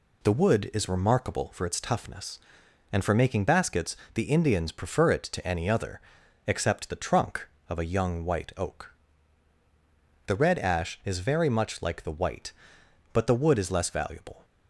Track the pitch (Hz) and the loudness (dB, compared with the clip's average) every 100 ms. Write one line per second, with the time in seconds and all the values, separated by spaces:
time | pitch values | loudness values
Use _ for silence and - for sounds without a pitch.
0 | _ _ 107 113 190 117 - 110 - 92 | _ _ 0 4 4 4 2 -4 -2 0
1 | 98 127 - 67 67 - 87 - - 117 | 2 2 0 -6 -8 -6 -4 -4 -4 -6
2 | - 92 - - - - _ _ _ 98 | -6 -14 -14 -16 -20 -20 _ _ _ -2
3 | 101 107 131 107 98 175 175 87 - - | 2 4 4 2 2 2 2 -2 -4 -10
4 | - - 95 156 156 95 80 - 92 - | -8 -6 2 2 4 2 0 -6 -4 2
5 | 160 85 - - - 90 87 113 - - | 4 2 -2 -8 -4 -2 0 0 -2 -10
6 | - - _ _ - - - 104 - - | -20 -20 _ _ -4 0 0 0 -4 -10
7 | - 185 - - - _ _ 85 82 95 | 2 2 2 -8 -14 _ _ -4 -2 0
8 | 90 85 85 82 - - 92 - - _ | 0 -2 -4 -4 -6 -8 -8 -8 -20 _
9 | _ _ _ _ _ _ _ _ _ _ | _ _ _ _ _ _ _ _ _ _
10 | _ _ - 101 160 170 92 85 82 - | _ _ -4 2 2 2 2 0 -2 -8
11 | - 90 95 156 170 110 110 - 85 85 | -6 -4 -2 0 2 2 -2 -4 -6 -4
12 | 85 78 87 58 - _ - - _ _ | -8 -2 -4 -4 -14 _ -20 -20 _ _
13 | _ 117 - 120 156 117 90 90 85 80 | _ 0 2 2 4 2 2 0 0 -4
14 | 73 76 - - _ _ | -6 -8 -16 -20 _ _